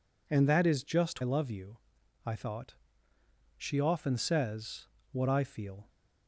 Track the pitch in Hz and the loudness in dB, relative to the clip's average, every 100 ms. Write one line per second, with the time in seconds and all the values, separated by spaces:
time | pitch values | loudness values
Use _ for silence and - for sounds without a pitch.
0 | _ _ _ 147 139 156 170 139 - 165 | _ _ _ 2 4 4 4 2 0 0
1 | 170 - 123 139 135 101 95 117 _ _ | 0 -2 -2 -2 -2 -6 -10 -18 _ _
2 | _ _ - 110 117 107 127 _ _ _ | _ _ -8 -6 -6 -8 -10 _ _ _
3 | _ _ _ _ _ _ - 139 147 175 | _ _ _ _ _ _ -4 0 2 0
4 | 147 123 - 165 117 110 110 - - _ | 0 -2 2 0 0 -4 -10 -14 -16 _
5 | _ 127 131 139 135 - 101 98 101 _ | _ -2 2 2 0 -6 -10 -10 -18 _
6 | _ _ | _ _